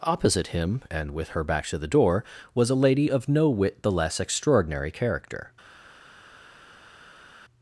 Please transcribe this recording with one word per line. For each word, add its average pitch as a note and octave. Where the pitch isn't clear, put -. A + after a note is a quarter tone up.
Opposite -
him, F2
and D#2
with D#2
her E2
back D2+
to -
the D2+
door, G2
was A#2+
a C3
lady C#3
of C3
no D3+
whit G2
the G#2
less D#2+
extraordinary D#2
character. -